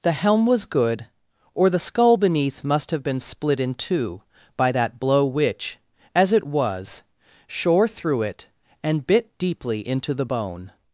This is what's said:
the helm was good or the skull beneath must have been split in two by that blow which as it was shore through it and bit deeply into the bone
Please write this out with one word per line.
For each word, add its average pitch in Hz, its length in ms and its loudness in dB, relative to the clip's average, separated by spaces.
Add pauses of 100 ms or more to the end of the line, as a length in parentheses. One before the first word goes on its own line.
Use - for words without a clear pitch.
the 170 100 0
helm 214 340 2
was 247 180 2
good 117 400 0 (480)
or 185 160 4
the 175 80 0
skull 233 400 4
beneath 160 460 0
must 143 260 -2
have 147 140 -4
been 131 160 -4
split 139 400 -2
in 127 160 -2
two 123 480 -4 (340)
by 127 140 2
that 120 280 -2
blow 139 280 2
which 135 520 -2 (380)
as 185 160 4
it 220 140 2
was 110 580 -4 (440)
shore 180 400 2
through 147 340 -2
it - 260 -6 (340)
and 151 240 -2
bit 226 320 0
deeply 120 500 -4
into 131 280 -2
the 131 120 -2
bone 95 500 -6 (220)